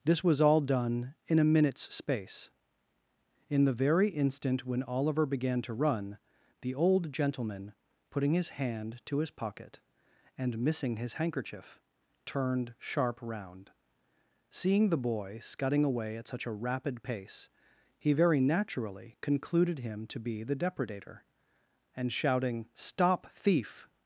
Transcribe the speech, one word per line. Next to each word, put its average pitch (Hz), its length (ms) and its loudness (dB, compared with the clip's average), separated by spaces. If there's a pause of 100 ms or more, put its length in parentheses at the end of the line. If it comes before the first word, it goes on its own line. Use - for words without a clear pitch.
This 160 200 4
was 156 180 4
all 156 200 8
done 123 520 0 (140)
in 165 100 4
a 156 60 8
minute's 156 500 4
space. - 560 -6 (1000)
In 143 140 4
the 135 80 2
very 156 360 4
instant 135 560 0
when 123 160 -2
Oliver 139 460 0
began 127 360 0
to 120 100 -6
run, 110 440 -2 (440)
the 127 120 -4
old 170 400 2
gentleman, 110 600 -2 (360)
putting 143 240 0
his 175 160 0
hand 113 560 -4
to 143 140 -2
his 156 100 -2
pocket, 101 500 -10 (580)
and 123 200 -2
missing 123 400 -2
his 120 160 -6
handkerchief, 139 640 -6 (460)
turned 127 540 -2
sharp 123 420 -2
round. 98 480 -10 (800)
Seeing 202 400 2
the 170 80 2
boy 113 440 -4
scudding 139 420 0
away 113 340 -2
at 117 100 -10
such - 200 -6
a 120 40 -4
rapid 123 520 -4
pace, 101 460 -8 (500)
he 147 120 2
very 156 280 4
naturally 120 840 -2
concluded 165 580 0
him 110 280 -6
to - 120 -8
be 110 240 -4
the 131 120 -2
depredator; 104 640 -6 (760)
and 127 160 -2
shouting 123 640 0
"Stop - 640 0
thief!" - 520 0 (180)